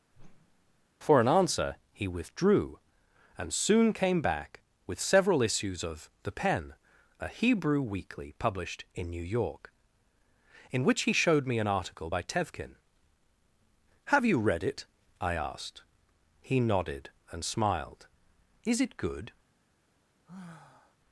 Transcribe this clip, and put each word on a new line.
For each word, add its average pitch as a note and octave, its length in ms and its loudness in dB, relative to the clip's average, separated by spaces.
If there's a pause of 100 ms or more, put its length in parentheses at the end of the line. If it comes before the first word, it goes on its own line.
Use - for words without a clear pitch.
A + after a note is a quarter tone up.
(1000)
For C#3+ 180 8
an A#2 80 6
answer C#3+ 500 2 (140)
he - 140 -6
withdrew F2+ 720 0 (580)
and F2+ 160 -8
soon A3+ 400 4
came F#3 300 0
back D2+ 380 -4 (260)
with - 140 -8
several F#3+ 420 4
issues G2+ 400 -2
of D#2+ 260 -10 (160)
The - 80 -4
Pen, G2 420 -2 (480)
a F2+ 80 -8
Hebrew D#3+ 520 2
weekly F2+ 560 -8
published F#2+ 460 -4 (100)
in F2 160 -8
New E2+ 120 -8
York, F2+ 500 -6 (1000)
in B2+ 120 0
which A#3+ 200 2
he A3 100 2
showed D3 340 2
me A#2+ 100 0
an G#2 100 0
article F#2 420 -4
by E2+ 160 -2
Tevkin - 540 -6 (1300)
"Have C#4 200 4
you F#3+ 140 4
read G2+ 240 2
it?" - 240 -6 (340)
I F2+ 140 0
asked - 480 -8 (580)
He C3+ 180 0
nodded F#2 520 0 (200)
and E2 140 -8
smiled E2+ 640 -4 (580)
"Is A#3 160 0
it - 160 -4
good?" D2+ 360 -6 (1800)